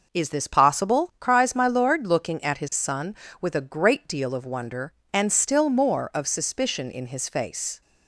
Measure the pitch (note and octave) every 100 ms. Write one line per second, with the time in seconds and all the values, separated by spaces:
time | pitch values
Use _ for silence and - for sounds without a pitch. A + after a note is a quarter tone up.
0 | _ F3+ D3+ D3 - - C#3 - G3 B3
1 | F4 _ - B3 B3+ B3+ B3+ B3 B3+ D#4+
2 | G#3 E3+ - D#3+ D3 D3 C#3+ - - C#3
3 | E3 A2 - - F3+ D3+ C3+ D#3 G3 C#4
4 | - D#3 B2+ C3 C3 B2+ A#2 B2 C3+ _
5 | _ G3 G#3 - - C#4+ D4+ B3 C4+ C#3+
6 | B2+ D3+ C#3 - D3+ - C4 - B2+ B2+
7 | B2 C3 - D3 G#2+ - - - _ _